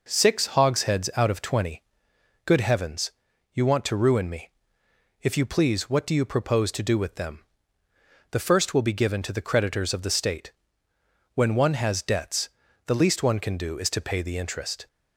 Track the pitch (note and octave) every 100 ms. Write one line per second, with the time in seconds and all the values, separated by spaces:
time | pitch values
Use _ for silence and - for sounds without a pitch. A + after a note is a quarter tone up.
0 | - - G#3 G#3+ - - C3+ B2 - G2
1 | F#2+ - A2+ G2 - A#2+ F2 D#2 _ _
2 | _ _ _ _ - E3 A2+ A2+ E2+ D#2+
3 | - _ _ _ _ - B2 C#3 - G#2
4 | B2 A#2+ F2+ E2+ - _ _ _ _ _
5 | _ _ C3 D3 C3 - D3+ G#2 - C#3
6 | - D3+ C3+ B2+ - A#2 G#2+ - G#2+ A2
7 | F#2+ - E2 D2+ _ _ _ _ _ _
8 | _ _ _ A#2 - F3+ - C#3+ A#2 G#2
9 | A2 G2+ F#2+ G#2 - A#2+ G2+ G2+ F#2 F#2+
10 | G2 - G#2+ E2 - _ _ _ _ _
11 | _ _ _ - A#2 A2 D3 C#3 A#2 F#2+
12 | - G2 - - - _ _ _ - A#2+
13 | F3+ - C3 A2 G#2 F2+ E2+ D#2+ F#2 -
14 | - F#2+ F2 F2+ F2 - - - - _
15 | _